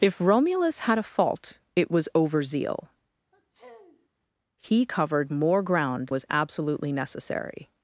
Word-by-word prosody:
If 195 -2 +4
Romulus 305 - +3
had 225 - +5
a 220 - 0
fault - - -2 0.2
it 175 -2 +2
was 170 -2 +1
overzeal. 150 -3 0 1.7
He 230 +3 +2
covered 150 - -1
more 160 +7 +2
ground 140 -8 -1
was 135 0 -3
absolutely 150 0 -1
necessary. 135 -2 -6
160 Hz, 115 wpm, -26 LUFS, 145-200 Hz, 1.7 s, had